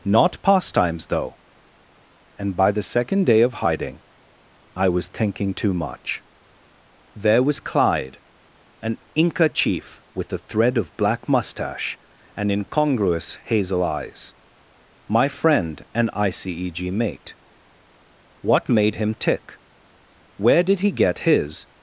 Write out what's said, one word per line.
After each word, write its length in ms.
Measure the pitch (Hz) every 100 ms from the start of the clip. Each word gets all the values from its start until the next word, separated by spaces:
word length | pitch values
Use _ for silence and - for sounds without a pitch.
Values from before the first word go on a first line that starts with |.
Not 380 | 98 107 165 -
pastimes, 680 | - 190 - - 87 82 -
though; 300 | 82 65 - _ _ _ _ _ _ _ _ _ -
and 180 | 101
by 160 | 92 98
the 120 | 104
second 420 | - 123 123 196
day 160 | 151 110
of 140 | 123
hiding, 460 | 120 98 80 71 71 _ _ _ _ _ _ _
I 140 | - 95
was 220 | 87 -
thinking 440 | - 107 - 98
too 200 | 92 107
much. 500 | 90 76 - - - _ _ _ _ _ _ _ _ _
There 300 | 107 104 113
was 160 | 131 143
Clyde, 600 | - 147 120 80 65 - _ _ _ _ _ _
an 160 | 110 113 _
Inca 360 | 151 165 - 160
chief 520 | 139 - 85 - - _
with 180 | 92 90
a 60 | 90
thread 400 | - 104 120 131
of 180 | 87
black 320 | - 104 117 -
mustache 720 | 135 - - 69 - - - _ _ _ -
and 120 | 104
incongruous 880 | 101 98 - 151 123 98 82 - -
hazel 380 | - 110 92 92
eyes, 500 | 87 76 64 - - _ _ _ _ _ _ _ -
my 180 | 113 139
friend 560 | - 160 139 82 78 -
and 160 | 117 117
ICEG 800 | 101 104 - 95 85 92 82 90
mate 420 | 98 113 67 - - _ _ _ _ _ _ _ _ _ _
what 280 | 101 143 -
made 260 | 113 107
him 180 | 107 107
tick? 460 | 110 - 120 - - _ _ _ _ _ _ _ -
Where 260 | 107 151
did 160 | 175 190
he 140 | 202
get 340 | 127 95 87 165
his 400 | 131 73 80 - _